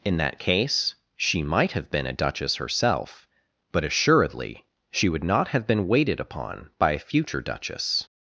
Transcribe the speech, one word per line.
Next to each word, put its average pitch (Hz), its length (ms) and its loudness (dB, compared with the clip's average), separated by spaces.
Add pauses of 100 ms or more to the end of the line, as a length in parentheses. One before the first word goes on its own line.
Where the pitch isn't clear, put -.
In 92 140 2
that 76 220 0
case - 560 0 (200)
she - 280 -2
might 90 300 0
have - 180 -4
been 71 160 -2
a 65 60 -4
duchess 69 440 -2
herself, - 720 -2 (460)
but 80 100 2
assuredly 69 800 0 (260)
she 98 200 2
would 78 140 0
not 110 240 2
have 117 200 0
been 107 180 2
waited 113 320 2
upon 55 600 -10
by 78 140 4
a 73 60 0
future 147 440 -2
duchess. - 680 -6 (200)